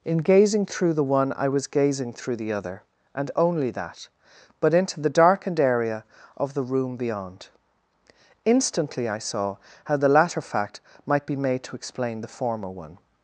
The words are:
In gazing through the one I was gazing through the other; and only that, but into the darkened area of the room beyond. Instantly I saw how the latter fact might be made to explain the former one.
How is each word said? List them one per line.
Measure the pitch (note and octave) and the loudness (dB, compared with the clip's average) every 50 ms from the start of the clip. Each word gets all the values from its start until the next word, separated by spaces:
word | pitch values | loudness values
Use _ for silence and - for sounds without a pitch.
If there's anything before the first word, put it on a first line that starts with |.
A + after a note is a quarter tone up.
| _ | _
In | D#3 E3 E3 | -2 -2 0
gazing | D#3 - F#3+ G3 G#3+ G#3 G#3 G#3 G3 | 4 6 6 6 6 6 2 0 -2
through | - - - F#3+ E3+ D#3+ | -2 -2 -2 0 0 2
the | D3+ C#3+ | 2 0
one | C3+ C#3 C3+ C3+ C3+ - | 2 2 2 2 0 -2
I | - C3+ | -2 -2
was | C#3 C3+ C#3 B2+ | 0 0 -2 -2
gazing | - - D3 C#3 C#3+ C#3 C3+ B2+ A#2+ A#2 | 0 0 2 2 2 0 -2 -6 -8 -8
through | - - C3 A#2+ | -10 -6 -6 -6
the | A2 A2+ A2 | -4 -4 -4
other; | G#2+ G2+ F#2 F#2 F#2+ F#2 _ _ _ _ _ _ _ | -4 -4 -6 -8 -12 -12 _ _ _ _ _ _ _
and | - C#3+ C#3 - | -6 -6 -4 0
only | - E3+ F3 F3 D#3+ C3+ A#2+ | 0 0 0 0 -2 -2 -2
that, | G2 G#2 F2 E2 - - - _ _ _ _ _ - - - _ _ _ | -4 -6 -8 -10 -12 -18 -20 _ _ _ _ _ -20 -20 -20 _ _ _
but | - D#3 D#3 | 2 4 4
into | F3+ F#3+ - - D#3 | 4 2 0 -6 -2
the | D3 D3+ | -2 0
darkened | C3+ E3 E3 F3 G3 F#3+ - G3+ F3 D#3 | 4 6 6 6 6 4 -2 -4 0 2
area | C#3+ C3 B2 A#2+ A#2 A2+ A2 G#2+ - _ _ - - - _ | 2 2 2 2 0 -2 -4 -6 -10 _ _ -20 -20 -20 _
of | - C#3+ C3+ C3+ | -6 -6 -4 -4
the | C#3+ | -6
room | C3 B2 C3 C3 C3 B2+ B2+ | -4 -2 -2 -2 -2 -4 -6
beyond. | A#2+ B2 A#2 A2 G2+ F#2+ F#2 F#2 G2+ - - _ _ _ _ _ _ _ _ _ _ _ - _ _ _ _ _ _ _ | -6 -6 -4 -4 -6 -8 -10 -14 -18 -20 -20 _ _ _ _ _ _ _ _ _ _ _ -20 _ _ _ _ _ _ _
Instantly | G#3+ A#3+ C4 C4 - - F#3 D3+ C#3+ - - A#2+ A2+ | 2 2 2 2 0 -2 -2 -2 -2 -4 -4 -4 -4
I | G#2 A2 | -4 -6
saw | - - - G#2+ G2+ G2 G2 _ _ - - - _ | -6 -6 -4 -2 -2 -4 -4 _ _ -20 -20 -18 _
how | - D3+ C#3+ | -2 0 2
the | C#3+ C#3 | 4 6
latter | C#3 D3+ E3+ E3+ - E3 | 6 6 4 4 0 -8
fact | - - - A2 G#2 G#2 - - _ _ - - _ | -6 -4 -2 -2 -2 -4 -8 -20 _ _ -20 -16 _
might | - C#3+ C#3+ - | 0 0 0 0
be | - D3 | -2 -4
made | C#3 C#3 C3 B2+ B2+ - | -2 0 -2 -2 -2 -4
to | - - | -10 -12
explain | B2 - - _ - B2 A#2+ A2+ A2 | -12 -12 -12 _ -4 -4 -4 -4 -8
the | G#2+ - | -10 -12
former | - - C3 A#2+ A2+ A2 G2+ F#2 | -8 -6 -4 -4 -4 -4 -6 -10
one. | F#2+ F#2 D#2+ D2+ - - _ _ _ _ | -10 -10 -12 -14 -16 -20 _ _ _ _